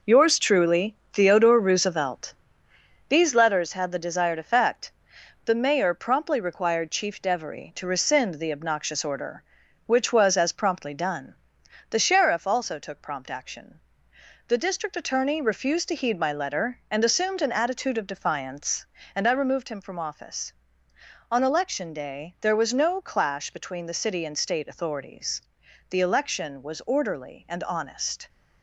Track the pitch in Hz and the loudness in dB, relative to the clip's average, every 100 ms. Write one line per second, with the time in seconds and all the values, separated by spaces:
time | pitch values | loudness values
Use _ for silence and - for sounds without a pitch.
0 | - 240 320 - - 185 170 170 208 - | 8 8 8 4 4 4 6 2 0 -8
1 | _ - 196 214 226 240 190 185 190 165 | _ 4 6 8 8 6 4 2 2 0
2 | 139 - - - _ _ _ _ _ _ | -2 -4 -14 -18 _ _ _ _ _ _
3 | _ 311 339 233 226 196 170 185 185 175 | _ 2 4 6 6 4 -2 -4 -4 -4
4 | 175 175 175 160 160 247 190 - - _ | -4 0 0 -2 0 2 2 -2 -16 _
5 | _ - - _ - 233 262 294 185 175 | _ -20 -20 _ -2 0 2 2 2 -2
6 | - 269 330 269 180 - 175 165 160 - | 0 -2 0 -2 -2 -2 -2 -2 -4 -6
7 | 208 - 190 175 156 - 170 - 185 180 | -6 -4 -2 -2 -4 -12 -14 -10 -4 -2
8 | - 294 220 147 160 147 160 151 - 151 | 2 2 2 -2 -6 -4 -4 -4 -6 -6
9 | 156 139 143 - _ _ _ _ - 240 | -6 -6 -8 -12 _ _ _ _ 0 0
10 | - 233 196 185 175 - 202 175 147 143 | 4 4 4 4 0 0 -2 -2 -8 -4
11 | 180 165 135 - _ _ _ - _ 226 | -4 -4 -10 -20 _ _ _ -20 _ 0
12 | - 381 311 170 - 240 233 151 - 143 | 4 4 4 2 0 -2 -2 -8 -8 -12
13 | - 139 131 131 - - - - _ _ | -10 -10 -8 -10 -10 -18 -18 -20 _ _
14 | _ - - - _ 240 349 381 403 349 | _ -20 -20 -20 _ -2 0 -4 -6 -6
15 | - 262 269 311 240 - 262 330 - 339 | -2 0 0 0 -2 -2 -2 -2 -2 -2
16 | 247 180 156 147 143 147 233 247 _ 214 | -2 0 -2 -2 -4 -2 -4 -6 _ 0
17 | 226 - 370 381 277 208 240 247 269 226 | 2 0 -2 -2 -2 0 -2 -2 -4 -4
18 | 196 190 180 147 131 143 - - - - | -6 -4 -2 -2 -4 -8 -6 -8 -10 -20
19 | - 196 208 262 269 262 - 208 196 180 | -10 -2 0 2 0 -2 -4 -12 -10 -8
20 | 160 - - - - _ _ _ _ _ | -8 -10 -14 -12 -12 _ _ _ _ _
21 | - - _ 240 262 311 370 - 170 156 | -20 -20 _ 0 2 2 -2 -6 -8 -8
22 | 143 139 165 _ 214 214 226 247 320 381 | -8 -8 -12 _ 0 2 2 2 2 0
23 | - 208 151 143 - - - 180 170 170 | -4 0 0 -2 -8 -12 -10 -10 -8 -4
24 | 220 180 156 151 - 165 147 - 170 147 | -4 -4 -6 -6 -4 -4 -4 -6 -4 -4
25 | 131 - - - _ _ _ - _ 185 | -8 -10 -8 -8 _ _ _ -20 _ 0
26 | 180 240 285 - 156 139 139 156 - 277 | 2 2 0 -6 -6 -8 -10 -10 -2 0
27 | 233 151 131 - - 175 - 170 139 - | 0 -4 -10 -18 -10 -8 -4 -4 -6 -8
28 | - - - _ _ _ | -8 -8 -14 _ _ _